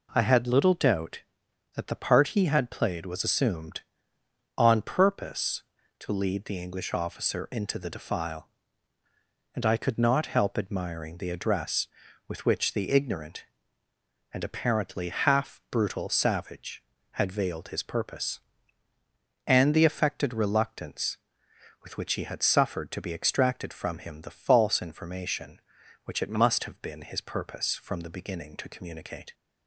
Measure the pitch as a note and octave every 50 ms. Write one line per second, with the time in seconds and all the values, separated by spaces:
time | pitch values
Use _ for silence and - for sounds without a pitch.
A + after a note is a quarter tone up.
0 | _ _ - A#2 A2 G#2+ C3 A#2+ B2 B2 B2 C3 D#3 F#3 F3+ - - C3 G2 E2
1 | D#2+ - - - _ _ _ _ _ _ _ _ _ _ _ - - - B2 _
2 | - - A#2+ C3 D3 - - G#3 F#3+ D#3 C#3+ C#3+ B2 - - - B2 G2+ F2 E2+
3 | F2 F#2 F2 - - - - - C#3 A#2 F2+ D#2+ D#2+ - - - _ _ _ _
4 | _ _ _ _ _ _ _ _ _ _ _ - A#2+ A#2 A2+ A2 - - - -
5 | F#3+ G3+ - - - D#2 - - - - - - _ _ _ _ _ _ _ _
6 | - - G#2 G2 G2 F#2+ F#2 G2+ G2+ - G2+ F2+ F2+ F2+ F#2 F#2 F2+ - - F#2
7 | E2+ F2 - - - - - F#2 - - - A2+ G#2 - - G2+ F#2 F2 - -
8 | - - A2 F2 E2 E2 D#2+ D#2+ - _ _ _ _ _ _ _ _ _ _ _
9 | _ _ _ _ _ _ _ _ _ _ _ C3+ A#2+ A2+ A2+ A2+ - C#3 A2+ -
10 | A#2 A#2 B2 D3+ D#3 - - B2+ G#2 G2 _ - F#2+ - G#2 F#2 F2+ F2 E2+ E2
11 | D#2 D#2 E2+ F2 F2+ F2+ F2 F2 - A#2 G#2 E2+ - - - - - _ _ -
12 | - - - _ _ - G#2+ - - B2 G#2+ - - - - G#2+ G2 - C3+ C#3
13 | C#3+ C3+ G2 D#2+ D#2 D#2 - - - _ _ _ _ _ _ _ _ _ _ _
14 | _ _ _ _ _ _ - F#2+ F2 - - - - B2 A2+ A2 G2 - - F#2
15 | F2+ F2+ - - - D3 C#3 C#3 C#3 - - - _ _ - A#2+ G#2+ F#2+ - F#2+
16 | F2 F#2+ - - - A#2+ G2+ F2+ - - - - - - - - _ _ _ _
17 | _ _ - - A2 F#2 F#2 G#2 G2 F2+ E2+ E2 E2 - - - - - - A#2
18 | A2+ - - D2+ - - - - _ _ _ _ _ _ _ _ _ _ _ _
19 | _ _ _ _ _ _ _ _ _ - B2+ B2+ C3+ D3 D3+ D#3+ D#3+ D3+ - -
20 | D#3 C#3+ _ _ - B2 A#2+ A2 G#2+ G2+ G#2 A2 A2+ - _ - E2+ D2 - -
21 | - - - _ _ _ _ _ _ _ _ _ - - _ _ - - - -
22 | F#2 - - - E2 - F2+ - - - - D3+ C3+ - - F2+ D#2 - - -
23 | F2+ F2 E2 E2 - - - - C3 B2+ B2 _ - - - - - F2 E2 D#2+
24 | - E2+ D2+ D#2 E2 - - - - - C3 A#2+ A2 G2+ - - F#2 E2 D#2 -
25 | F2 F2 F2+ F#2 F#2 E2+ - - D#2 D2 D2+ _ _ _ _ _ - - - _
26 | _ - A2+ - - - G#2+ A2 A#2 A#2+ - - - G2+ F2 _ - D#2 D2+ D2+
27 | D2+ - - - _ - - G2 E2+ - - - - - - - - - F#2+ F2
28 | E2+ E2+ F2 F#2+ - - F#2+ E2+ D2 D2+ D#2 - - - - - F#2+ F2 E2 D#2+
29 | D#2 - - - - - - _ _ _ _ _ _